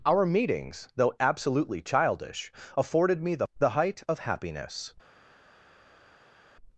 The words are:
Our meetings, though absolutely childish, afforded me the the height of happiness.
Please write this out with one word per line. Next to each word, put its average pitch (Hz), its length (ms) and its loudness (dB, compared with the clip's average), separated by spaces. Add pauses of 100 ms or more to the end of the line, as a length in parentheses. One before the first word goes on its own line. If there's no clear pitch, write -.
Our 185 220 4
meetings, 170 680 -2
though 123 240 4
absolutely 135 600 0
childish, 104 720 -2 (260)
afforded 165 440 2
me 170 140 -2
the 113 120 -2 (100)
the 131 140 4
height 165 360 -2
of 156 120 -2
happiness. 82 760 -6 (1800)